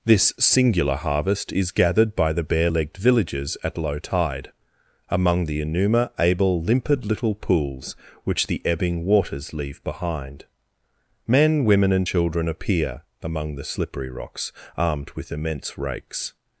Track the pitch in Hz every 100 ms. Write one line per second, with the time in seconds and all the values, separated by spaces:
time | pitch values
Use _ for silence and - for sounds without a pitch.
0 | 113 107 - - - 127 127 90 69 69
1 | 78 73 85 101 - 98 90 - 87 87
2 | 110 - 80 80 78 80 85 82 78 -
3 | 110 120 90 69 71 - 82 82 78 73
4 | - 92 80 67 - _ _ _ _ _
5 | _ 92 90 87 82 73 76 82 101 117
6 | 120 - 87 90 98 90 85 127 - 139
7 | 110 110 113 98 - 87 71 65 - -
8 | - - - 92 - 90 85 85 90 85
9 | 85 104 87 71 71 76 71 69 - -
10 | 87 78 67 69 - _ _ _ _ _
11 | _ _ - 131 156 156 113 101 98 95
12 | 92 90 85 82 82 80 - 90 71 64
13 | _ _ 82 80 76 71 67 - 85 73
14 | 65 62 64 - - - - - 85 73
15 | 71 - 76 76 80 73 - - 69 60
16 | _ - - _ _ _